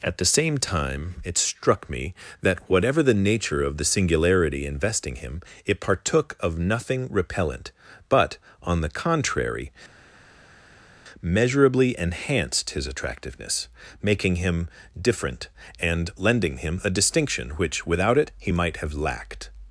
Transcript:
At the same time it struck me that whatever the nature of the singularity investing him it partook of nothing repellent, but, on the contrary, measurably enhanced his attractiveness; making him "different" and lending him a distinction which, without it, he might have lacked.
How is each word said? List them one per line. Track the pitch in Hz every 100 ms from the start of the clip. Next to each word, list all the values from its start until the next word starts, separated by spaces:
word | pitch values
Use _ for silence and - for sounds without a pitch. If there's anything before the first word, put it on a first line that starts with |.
At | 90 87
the |
same | 90 - 160 143
time | - 85 69 69 80 92
it | 78 -
struck | - - - 107 -
me | 64 76 - - -
that | 98 90 -
whatever | 92 113 151
the | 139
nature | 104 98 110 - 71
of | 69 73
the |
singularity | - 107 90 80 85 92 80 69
investing | 71 73 98 113 76 60
him | 58 78 - -
it | - 98
partook | - 95 - 160 - -
of | 92 82
nothing | 87 117 - 131 127
repellent, | 101 87 - 80 60 - _ - - -
but, | 135 85 - - -
on | - 85
the | 80
contrary, | - 170 165 - - 58 57 64 - - - - - - - - - - - - - - -
measurably | 87 95 123 139 135 127 127 -
enhanced | 85 85 - 135 71 - -
his | - 67
attractiveness; | 67 64 - - - - - - - - -
making | 101 104 95 87
him | 90 85 85 - - -
"different" | 120 117 73 - - - - -
and | 85 85 82 -
lending | 98 120 87 67
him | 78 90
a | 101
distinction | 95 - 165 147 - 58 78
which, | 85 -
without | - 85 101 131
it, | 147 -
he | -
might | 85 85 76
have | 73
lacked. | 71 76 57 - - - - -